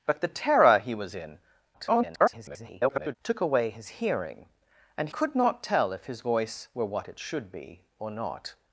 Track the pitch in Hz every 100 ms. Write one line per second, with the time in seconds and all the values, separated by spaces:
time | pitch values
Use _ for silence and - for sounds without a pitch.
0 | - 147 170 - 277 285 143 104 107 110
1 | 95 95 78 78 _ _ _ _ - 226
2 | 196 160 202 117 107 - - 90 123 -
3 | 151 123 - 226 170 131 113 107 107 -
4 | 226 120 80 55 - _ _ _ _ -
5 | 151 - 302 262 247 240 - 190 101 92
6 | - 113 123 117 110 - - 123 104 98
7 | - - - 160 98 90 69 87 _ _
8 | 107 107 101 - - - _